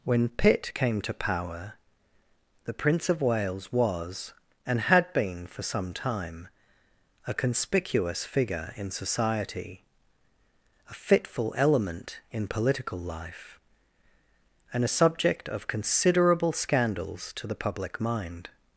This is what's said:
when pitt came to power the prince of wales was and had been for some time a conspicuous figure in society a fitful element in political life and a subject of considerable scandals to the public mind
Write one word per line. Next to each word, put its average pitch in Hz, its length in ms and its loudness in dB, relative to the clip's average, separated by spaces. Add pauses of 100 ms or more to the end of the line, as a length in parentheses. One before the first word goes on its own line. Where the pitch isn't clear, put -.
when 120 260 2
pitt - 440 4
came 117 300 0
to - 100 -6
power 87 640 -4 (880)
the 117 100 -6
prince 160 360 2
of 160 120 2
wales 104 520 0
was 95 600 0 (320)
and 123 140 0
had 175 340 4
been 90 340 -2
for - 160 -10
some 92 300 -4
time 90 540 -4 (800)
a 117 60 -4
conspicuous 120 920 0
figure 92 520 -2
in 98 140 -6
society 98 920 -4 (1040)
a - 40 -14
fitful - 640 0
element 120 640 0 (100)
in 110 160 -4
political 120 520 -2
life 82 600 -10 (1120)
and 123 120 2
a - 20 0
subject 165 640 2
of 110 160 -6
considerable 175 840 2
scandals 92 840 -2
to - 140 -8
the 104 80 -2
public 95 440 -4
mind 95 500 -4 (260)